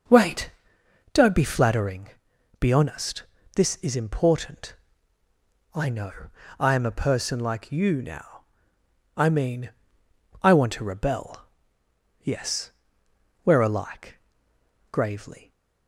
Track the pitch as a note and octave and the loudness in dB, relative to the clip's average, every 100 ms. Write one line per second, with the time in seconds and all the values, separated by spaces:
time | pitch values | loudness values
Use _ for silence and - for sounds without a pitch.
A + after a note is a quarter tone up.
0 | _ A#3+ F3 - - _ _ _ _ _ | _ 6 6 -4 -12 _ _ _ _ _
1 | _ - A#3 F3+ C#3+ - A#2+ A2+ G2+ F#2+ | _ 4 4 4 0 2 2 2 -4 -8
2 | G2+ _ _ _ _ _ B2+ C3 D3 - | -16 _ _ _ _ _ 2 2 2 -2
3 | - - - _ _ - F#3 - D#3 B2 | -10 -12 -18 _ _ 0 0 -2 -6 -6
4 | A2 - E3+ D#3 - - - - _ _ | -6 0 2 2 -4 -16 -20 -20 _ _
5 | _ _ _ _ _ _ _ D#3+ C3+ A2+ | _ _ _ _ _ _ _ -6 -4 -4
6 | G2+ - - - - - C3+ C3+ A#2 - | -8 -12 -20 -20 -20 -2 0 2 -2 -2
7 | C#3+ B2+ - B2 A#2 A2+ - D3 G3+ C#3+ | 0 0 -2 -6 -4 -6 -8 -2 0 -2
8 | A2 D2+ - - _ _ _ _ _ _ | -6 -14 -16 -20 _ _ _ _ _ _
9 | _ - D#3 D3+ B2+ B2 B2 _ _ _ | _ 0 2 2 -2 -6 -12 _ _ _
10 | _ _ _ - F#3+ E3+ A#2+ - G#2 F#2+ | _ _ _ 0 4 6 4 -2 -8 -4
11 | C#3+ A#2+ - - - _ _ _ _ _ | -2 -4 -8 -20 -20 _ _ _ _ _
12 | _ _ - - - - - _ _ _ | _ _ -8 -6 -6 -8 -10 _ _ _
13 | _ _ _ _ - C#3+ A2 G#2 - - | _ _ _ _ 2 4 2 -2 -6 -16
14 | - - _ _ _ _ _ _ _ - | -20 -20 _ _ _ _ _ _ _ -4
15 | A2 G#2 - - - _ _ _ | -4 -6 -14 -20 -20 _ _ _